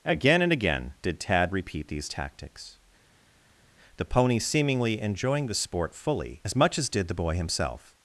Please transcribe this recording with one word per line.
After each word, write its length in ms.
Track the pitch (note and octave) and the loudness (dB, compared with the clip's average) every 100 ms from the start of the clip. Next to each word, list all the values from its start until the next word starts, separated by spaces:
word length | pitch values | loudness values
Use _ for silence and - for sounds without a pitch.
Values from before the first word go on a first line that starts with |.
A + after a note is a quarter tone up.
Again 380 | D#3+ E2 C3 F3 | 0 2 4 6
and 100 | F3 | 4
again 440 | D#3 G2 C2+ B1 - | 2 2 0 -4 -6
did 160 | F#2 D#2+ | -6 -4
Tad 320 | - F#2 F2 | 2 2 2
repeat 380 | F#2+ F2 D2+ C#2+ | 0 -4 -10 -6
these 200 | D2+ - | -8 -8
tactics, 720 | - C#2 - - - - - _ _ _ _ _ _ _ _ _ _ - - | -8 -8 -10 -18 -16 -20 -20 _ _ _ _ _ _ _ _ _ _ -20 -10
the 80 | |
pony 340 | - B2+ B2+ A#2 | 0 2 4 2
seemingly 600 | - D3+ C#3+ B2+ A#2 G#2+ | 2 2 2 2 0 0
enjoying 460 | G#2+ G2 B2+ C#3+ | -2 -2 0 0
the 80 | C3+ | -2
sport 400 | G2 - F2+ D#2+ | -4 -2 -2 -4
fully 480 | - - B2 B1 - | -4 -4 -4 -6 -8
as 120 | G2 | -4
much 240 | B2 E3+ - | 2 2 2
as 100 | C3+ | -2
did 180 | G#2 F2 | -2 -2
the 80 | |
boy 200 | F2 E2+ | -2 0
himself. 600 | E2+ E2 - C#2+ A#1+ - _ | 0 -2 -2 -4 -6 -18 _